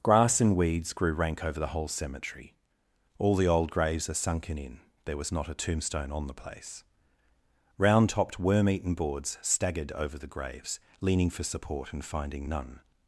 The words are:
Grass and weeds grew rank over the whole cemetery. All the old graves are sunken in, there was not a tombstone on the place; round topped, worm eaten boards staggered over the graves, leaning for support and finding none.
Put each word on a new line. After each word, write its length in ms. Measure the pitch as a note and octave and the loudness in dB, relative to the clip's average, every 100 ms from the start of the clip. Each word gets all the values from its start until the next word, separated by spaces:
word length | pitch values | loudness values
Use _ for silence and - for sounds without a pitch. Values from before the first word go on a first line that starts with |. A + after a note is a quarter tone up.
Grass 380 | - G#2+ A#2 - | 6 6 6 6
and 140 | A2+ | 4
weeds 380 | F2+ E2+ E2 D#2+ | 4 2 0 -4
grew 200 | - F2 | 0 0
rank 300 | D#2 D#2+ D#2+ | 2 -2 -2
over 160 | D#2+ D2+ | -4 -4
the 80 | D2+ | -4
whole 200 | E2 D#2 | -4 -6
cemetery. 680 | - C#2+ C2+ - B1+ B1 _ _ _ _ _ _ _ | -6 -8 -8 -12 -14 -20 _ _ _ _ _ _ _
All 160 | G2+ | 2
the 120 | G2 F2+ | 4 6
old 220 | E2+ E2 | 4 4
graves 400 | F2 D#2+ E2 - | 2 2 0 -2
are 60 | |
sunken 420 | D#2+ - E2 - D2+ | -4 -2 -2 -4 -8
in, 220 | C2+ A#1+ _ _ | -8 -14 _ _
there 100 | - | -8
was 160 | D2 D2 | -6 -4
not 160 | E2+ D#2 | -4 -4
a 60 | |
tombstone 580 | D2+ - D#2+ - D#2 C#2+ | -6 -2 -2 -2 -6 -4
on 140 | D2 | -6
the 80 | C#2+ | -6
place; 500 | B1 - - - - _ _ _ _ _ _ _ _ _ - | -10 -14 -14 -16 -18 _ _ _ _ _ _ _ _ _ 2
round 320 | G2 A2 A2 | 6 8 6
topped, 300 | - F#2 - | 2 -2 0
worm 280 | F2+ G#2 G2+ | 2 4 4
eaten 280 | G2 F2+ | 2 0
boards 420 | E2+ D#2 C#2+ - - | 0 -2 -2 -6 -8
staggered 480 | - - F#2 E2 C#2+ | -2 0 0 -2 -6
over 260 | - D2 D2 | -4 -6 -6
the 80 | |
graves, 540 | D2 D2+ C2+ B1+ - - _ _ | -10 -8 -8 -10 -12 -12 _ _
leaning 280 | F#2+ F#2 F2 | 2 4 2
for 140 | - | 0
support 500 | F2+ - - D2 C2+ | -6 -6 -6 -8 -6
and 100 | D2 | -10
finding 460 | - D2+ D2 C#2 C#2 | -6 -6 -4 -6 -4
none. 320 | D2+ B1+ C2 _ _ | -6 -6 -16 _ _